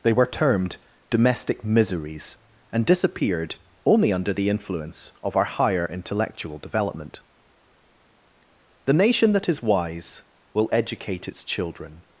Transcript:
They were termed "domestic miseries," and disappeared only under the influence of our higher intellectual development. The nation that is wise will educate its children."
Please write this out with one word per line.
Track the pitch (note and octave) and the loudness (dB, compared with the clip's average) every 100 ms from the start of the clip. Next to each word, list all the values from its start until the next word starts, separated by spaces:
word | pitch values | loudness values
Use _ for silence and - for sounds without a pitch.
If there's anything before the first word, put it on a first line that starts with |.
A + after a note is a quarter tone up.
They | A#2+ | 2
were | A2 | 4
termed | B2+ - D3+ G2+ F#2 - _ _ _ | 2 2 2 2 0 -6 _ _ _
"domestic | A2+ B2 A#2+ - B2 | 2 4 2 -2 -2
miseries," | G#2+ A2+ G2+ F2+ D2+ D#2 - - _ _ _ | 2 4 4 0 -6 -6 -6 -6 _ _ _
and | A#2 | -2
disappeared | A2+ F3+ F3+ - B2 E2+ D#2+ - _ _ | 2 2 2 0 -2 0 -4 -8 _ _
only | - A3 D3 | 2 4 4
under | F#2 F#2 | 2 0
the | F#2+ G2+ | 0 0
influence | G#2 - F2 D#2 E2+ - _ | -2 -4 -6 -6 -8 -8 _
of | G2 | -2
our | G2 | 0
higher | G2+ - B2 F#2 | 0 0 0 0
intellectual | E2+ F2+ - G2+ G#2+ - E2 D2+ | -2 -4 -4 -2 -4 -4 -10 -10
development. | - A2 G2+ D#2+ D2+ - _ _ _ _ _ _ _ _ _ _ _ _ _ _ _ _ | -6 -2 -2 -6 -12 -14 _ _ _ _ _ _ _ _ _ _ _ _ _ _ _ _
The | - | 0
nation | D3+ G#3+ B3 A3 | 4 4 4 4
that | G3+ - | 2 0
is | D#3 | -2
wise | A2+ G2 E2+ E2+ - - - _ _ | 2 2 0 -4 -4 -4 -10 _ _
will | G#2 A2 | -2 2
educate | A#2 A2+ A2 - F#2 - | 0 0 -6 -6 -6 -6
its | - | -6
children." | - - F2 D#2+ D#2 D#2+ _ _ | -4 -4 -4 -6 -14 -16 _ _